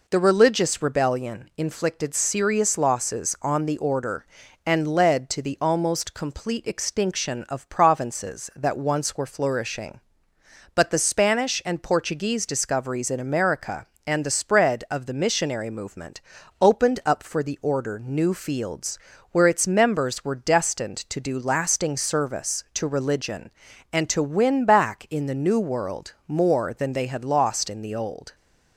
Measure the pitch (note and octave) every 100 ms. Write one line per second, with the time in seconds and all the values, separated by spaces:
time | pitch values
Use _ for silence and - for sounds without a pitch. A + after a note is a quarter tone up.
0 | _ F3+ F#3 G3 B3 G#3+ E3+ - D3 C#3
1 | C3 B2+ B2 A2 - - D#3 - E3+ -
2 | D3+ - - G#3 G3+ G#3+ G#3 - C#3+ B2
3 | - A#2+ E2+ - C#3+ D3 D#3 D3+ D3 C3+
4 | A#2+ G2 _ - - _ - D#3+ D3+ D#3+
5 | F3 C3+ C3 - C#3 - D#3+ E3+ E3+ E3+
6 | - - D3 - A3 A3+ - - - -
7 | G3 - - A#2+ - C3+ - - E3 D#3
8 | A#2+ - G2+ C#2+ - - C#3 - C#3+ D3
9 | D3 - C3+ - C#3 B2+ A#2 - G#2 -
10 | _ _ _ _ _ - - - E3 D#3+
11 | - - G#3 A3+ C4 - F3+ F3 - E3+
12 | - D#3 G3+ A#3 - C#3 - C3+ C3 B2+
13 | B2 C3 B2+ D#3 F#3 D#3 - F2+ - _
14 | - D3+ C#3+ - - G#3+ D#3 A#2+ - C#3
15 | B2+ C3 G3+ - D3+ A#2+ A2+ A2 G2 -
16 | E2 - _ - - _ F#3+ G#3+ B3 B3
17 | - D3+ - D#3+ C#3+ C#3+ C#3+ C#3 A2+ G#2+
18 | B2 C#3+ E3+ F#3 - C3+ G#2 D2 - -
19 | - - _ E3+ F3 E3 F#3+ G3 A#3 F#3
20 | C3 - C#3 B2+ C#3 E3 - - G#2+ G2
21 | - C#3 C3 C3 B2+ C#3 E3+ - D#3+ C#3
22 | - D#3 C#3 G#2+ - - - - D3 C#3
23 | C3 C#3+ - G2 - _ - - _ D#3+
24 | D#3+ - C#3+ E3 B3 C4+ A3 G#3+ B2 G#2
25 | - D#3 C#3 C3+ D#3 A3+ F3 B2 F#2+ D#2
26 | - _ - D#3 F3+ C#3 G2+ A#2+ C3+ C3+
27 | B2+ C3 B2+ D3 A#2+ - - G#2 G#2+ G#2+
28 | G#2+ - - _ _ _ _